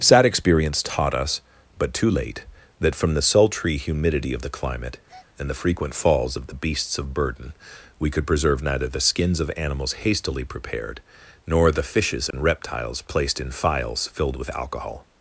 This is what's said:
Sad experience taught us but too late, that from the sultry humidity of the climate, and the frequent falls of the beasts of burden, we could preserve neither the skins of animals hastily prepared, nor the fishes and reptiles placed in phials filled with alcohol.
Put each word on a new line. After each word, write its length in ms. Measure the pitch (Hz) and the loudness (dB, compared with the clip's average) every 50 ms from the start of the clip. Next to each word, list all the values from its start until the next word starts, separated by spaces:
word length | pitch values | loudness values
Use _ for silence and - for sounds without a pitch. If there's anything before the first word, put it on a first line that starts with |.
| - | 8
Sad 220 | - 131 123 123 | 8 8 8 8
experience 560 | 120 92 - - 90 85 78 78 76 73 - | 6 2 2 4 4 4 4 4 0 -2 -4
taught 320 | - - - - 73 71 64 | -6 -4 -2 0 0 0 0
us 280 | 64 69 73 - - _ _ _ - _ _ _ | -2 -2 -4 -4 -6 _ _ _ -20 _ _ _
but 160 | - 82 73 - | -4 -4 -4 0
too 160 | - 110 113 | 2 2 2
late, 380 | 95 69 58 55 - - - - - - - _ _ _ | 2 2 -2 -4 -10 -12 -16 -16 -20 -20 -20 _ _ _
that 160 | - 80 76 | 0 0 2
from 180 | - - 85 78 | 2 0 2 2
the 80 | 73 | 2
sultry 560 | 71 - - 104 107 107 - - - 87 78 | 2 6 8 8 6 6 4 -2 -2 -2 -2
humidity 560 | 71 - 85 80 76 80 85 76 71 64 65 64 | -2 -2 -2 -2 2 2 2 0 0 -2 -2 -6
of 80 | 60 | -4
the 80 | 64 69 | -6 -8
climate, 480 | - - - 65 62 60 60 69 - - _ _ - - - _ _ - | -6 -6 -6 -6 -4 -6 -8 -10 -12 -14 _ _ -20 -20 -20 _ _ -8
and 100 | 71 69 | -6 -6
the 120 | 71 - | -6 0
frequent 320 | - 87 87 - 78 71 65 | 0 0 0 2 -2 -6 -6
falls 400 | - - 85 76 65 60 62 - | 0 4 4 4 4 2 -2 -4
of 120 | - 64 | -8 -8
the 80 | - - | -10 -10
beasts 440 | 65 - 80 71 - - - - - | -4 -4 -2 -2 -2 -4 -4 -6 -6
of 140 | 73 69 65 | -6 -4 -2
burden, 420 | 73 71 65 60 - 64 65 - _ - - - - - - _ | -2 -2 -2 -4 -8 -14 -16 -16 _ -20 -20 -20 -20 -20 -20 _
we 140 | _ 78 78 | _ -4 -2
could 160 | - 80 69 | 0 -2 0
preserve 340 | - 82 71 76 76 71 67 | 0 0 2 4 2 2 2
neither 280 | 73 71 69 65 65 64 | 0 -2 -2 -2 -4 -4
the 120 | 65 - | -4 0
skins 380 | - - - - 87 90 90 80 | 0 0 2 2 2 2 2 0
of 100 | 80 76 - | 0 -4 -4
animals 480 | - 78 73 69 67 67 65 - - - | -4 -4 -4 -2 -4 -4 -6 -6 -2 -2
hastily 380 | 110 104 - - - 65 67 64 | 0 0 0 -2 -4 -4 -4 -8
prepared, 560 | 64 - - - - - 57 55 58 53 - _ _ - - - - - _ _ | -8 -10 -12 -10 -8 -6 -6 -6 -8 -12 -14 _ _ -20 -20 -20 -20 -20 _ _
nor 260 | - 80 82 85 82 | 2 4 6 6 6
the 120 | 76 78 71 | 4 4 -2
fishes 440 | - - 110 - - - 60 - | 0 0 0 0 0 -2 -4 -6
and 160 | - - 65 73 | -6 -4 0 0
reptiles 580 | 82 80 - - - - 58 60 58 62 - | 0 0 0 -4 -8 -8 -6 -6 -6 -8 -10
placed 380 | - - - 76 73 73 - - | -12 -2 -2 0 0 0 -2 -4
in 120 | 65 65 | -6 -6
phials 560 | 65 - - 82 73 67 58 58 55 - - - | -6 0 0 0 0 0 -2 -4 -4 -6 -6 -6
filled 260 | - - 78 67 65 | -2 -2 -2 -2 -2
with 180 | 65 67 - - | -4 -8 -8 -6
alcohol. 540 | - 62 62 - - - - - - - _ _ _ | -8 -8 -8 -8 -8 -8 -10 -12 -12 -16 _ _ _